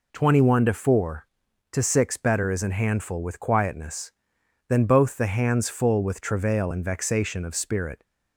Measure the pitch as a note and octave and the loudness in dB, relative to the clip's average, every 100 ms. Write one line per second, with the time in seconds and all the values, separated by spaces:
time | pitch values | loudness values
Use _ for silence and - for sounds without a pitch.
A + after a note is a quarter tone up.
0 | _ - D3+ C#3+ B2+ B2 A2+ G2+ - A#2+ | _ 0 4 6 6 4 2 0 2 2
1 | E2+ D#2+ _ _ _ _ _ - B2 C#3 | 2 -8 _ _ _ _ _ -4 0 0
2 | B2 - A#2+ A2 G2 F#2 G2+ F#2+ A2 G#2+ | 0 -2 -2 0 0 -2 -2 -2 0 -2
3 | - F2 F2 - - A2 G2 D#2 D#2 - | -4 -6 -6 -8 0 0 0 -6 -12 -12
4 | - _ _ _ _ _ _ B2 A2 C3 | -14 _ _ _ _ _ _ 0 4 4
5 | C3+ - G#2+ G#2 A#2+ A#2+ A2 - B2 G#2+ | 4 0 -2 0 0 0 -2 -2 0 2
6 | G2 F#2+ - G#2 G#2+ A2 F#2 F2+ F2+ F#2 | 0 -4 -4 -2 0 0 -2 -4 -4 -4
7 | - A2 G#2 F#2+ E2+ - - G#2 E2 C2+ | -2 -2 -2 -6 -6 -8 -4 -4 -4 -10
8 | _ _ _ | _ _ _